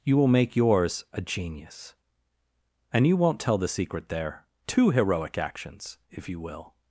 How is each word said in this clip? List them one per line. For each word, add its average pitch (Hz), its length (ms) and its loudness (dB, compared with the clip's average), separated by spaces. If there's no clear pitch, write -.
You 139 140 2
will 143 100 4
make 123 280 4
yours 104 580 2
a - 80 -6
genius, 80 720 -10
and 120 140 4
you 175 100 4
won't 170 240 0
tell 113 180 0
the 90 100 -2
secret 82 420 -6
there 80 360 -6
two 247 260 2
heroic 95 460 0
actions, - 600 -10
if - 200 -14
you 85 100 -8
will! 80 340 -12